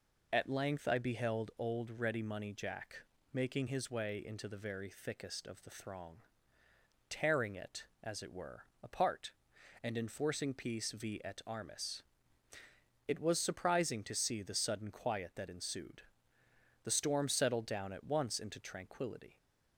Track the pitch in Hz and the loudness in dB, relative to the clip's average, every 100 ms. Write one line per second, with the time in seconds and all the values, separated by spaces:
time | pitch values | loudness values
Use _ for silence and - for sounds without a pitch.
0 | _ _ _ 120 - 135 143 147 - 123 | _ _ _ 2 4 2 2 2 2 2
1 | 123 113 120 113 110 - 117 117 117 113 | 2 2 2 2 -2 -2 0 0 -2 0
2 | 113 113 107 107 104 101 98 92 - - | 0 2 -2 -2 -4 -2 -4 -4 -8 -14
3 | - _ _ 131 131 139 127 135 - 120 | -16 _ _ 0 2 2 0 0 0 0
4 | 107 104 - 107 104 101 104 95 98 - | 0 0 -4 -6 -6 -4 -4 -2 -6 -6
5 | - - 101 - - - - - - 95 | -6 -4 -6 -6 -8 -12 -12 -10 -8 -6
6 | 85 85 - _ _ _ _ _ _ _ | -8 -12 -20 _ _ _ _ _ _ _
7 | _ - 156 151 110 95 - - - _ | _ 2 6 6 4 -2 -8 -10 -14 _
8 | 110 104 78 87 73 60 - _ - - | -6 -6 -6 -8 -8 -10 -18 _ -16 2
9 | 180 - - _ _ - - - 117 113 | 2 2 -10 _ _ -20 -20 -6 -2 0
10 | 113 - 151 147 143 127 127 113 - 110 | -2 2 2 2 -2 0 -2 0 -2 -2
11 | 110 104 95 - - 113 85 - - - | -4 -2 -6 -8 -6 -6 -6 -6 -6 -6
12 | - _ _ _ _ - - - _ _ | -12 _ _ _ _ -18 -18 -20 _ _
13 | - 139 156 170 - 165 180 175 170 113 | -2 2 4 4 2 2 4 6 4 0
14 | 98 107 - 113 98 98 - 101 104 - | -2 0 2 0 0 0 2 0 -2 -2
15 | 123 107 85 - 92 90 - 101 67 - | 0 0 -2 -6 -8 -6 -4 -4 -6 -12
16 | - _ _ _ _ - _ _ - - | -18 _ _ _ _ -20 _ _ 0 2
17 | 151 143 143 - 127 120 110 107 98 95 | 4 4 4 6 6 4 0 -2 -2 -4
18 | - 151 123 - 104 - - 92 90 - | 2 2 2 0 -4 -8 -8 -8 -8 -4
19 | 123 - 67 - _ _ _ | -4 -4 -14 -20 _ _ _